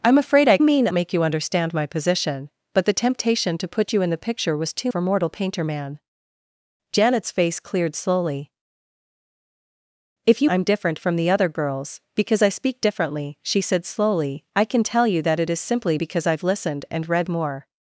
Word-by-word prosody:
I'm 240 +4 +7
afraid 285 0 +5
I - - +8
mean 290 -4 +5
make 175 -1 -1
you 175 -3 +2
understand 165 +2 -1
my 155 -2 0
position, 150 -2 -2 0.2
but 190 -2 +2
the 210 - +3
temptation 230 -6 0
to 185 - -5
put 210 +2 -2
you 210 - +3
in 180 - +1
the 165 +2 -4
picture 230 -9 -1
was 160 +1 -3
too 250 0 -3
for 205 -8 -2
mortal 185 -2 +1
painter 190 -1 -4
man!" 145 -1 -6 0.9
Janet's 225 0 +3
face 170 -2 0
cleared 170 -5 -3
slowly. 160 -5 -2 1.8
"If 235 +5 +6
you 300 - +5
I'm 185 -10 +3
different 185 -5 0
from 175 -2 -1
the 170 +2 +1
other 195 -2 +3
girls, 140 -3 -5
because 215 0 +1
I 205 - +6
speak 255 +4 -4
differently," 150 -8 -2
she 200 +4 +1
said 180 -2 -1
slowly, 165 -9 -1
"I 205 +2 +3
can 240 -1 +2
tell 235 +2 +2
you 170 -7 +1
that 160 +1 +1
it 165 - -1
is 170 -1 -1
simply 200 -7 -1
because 165 +2 -3
I've 160 -2 +1
listened 175 -6 -2
and 160 0 -5
read 170 +1 0
more. 155 -5 -4
175 Hz, 190 wpm, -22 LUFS, 160-210 Hz, 1.8 s, I